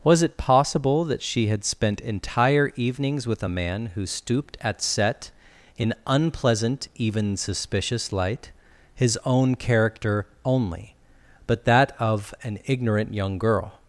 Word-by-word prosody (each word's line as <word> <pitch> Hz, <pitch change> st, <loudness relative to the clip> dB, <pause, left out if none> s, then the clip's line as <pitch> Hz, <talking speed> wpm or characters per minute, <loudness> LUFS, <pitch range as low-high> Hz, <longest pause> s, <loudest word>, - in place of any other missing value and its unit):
Was 165 Hz, +2 st, +7 dB
it 165 Hz, -, 0 dB
possible 140 Hz, +3 st, +3 dB
that 130 Hz, -6 st, -3 dB
she 115 Hz, -3 st, 0 dB
had 105 Hz, -1 st, -1 dB
spent 105 Hz, -1 st, 0 dB
entire 125 Hz, +6 st, +2 dB
evenings 130 Hz, +1 st, -2 dB
with 110 Hz, -2 st, -3 dB
a 95 Hz, -, -2 dB
man 90 Hz, +5 st, -4 dB
who 100 Hz, -, -5 dB
stooped 125 Hz, +9 st, -3 dB
at -, -, -3 dB
set -, -, 0 dB, 0.5 s
in 115 Hz, 0 st, -1 dB
unpleasant, 135 Hz, -4 st, +1 dB
even 110 Hz, -4 st, -1 dB
suspicious 100 Hz, +4 st, -2 dB
light, 95 Hz, -2 st, -3 dB, 0.5 s
his 120 Hz, -2 st, +2 dB
own 130 Hz, 0 st, +3 dB
character 110 Hz, -3 st, +1 dB, 0.2 s
only, 120 Hz, -, -1 dB, 0.5 s
but 115 Hz, -, -1 dB
that 125 Hz, +3 st, +6 dB
of 110 Hz, -3 st, -1 dB
an 105 Hz, -5 st, -7 dB
ignorant 115 Hz, -4 st, 0 dB
young 95 Hz, -2 st, -3 dB
girl? 105 Hz, -1 st, 0 dB
115 Hz, 140 wpm, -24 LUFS, 105-130 Hz, 0.5 s, Was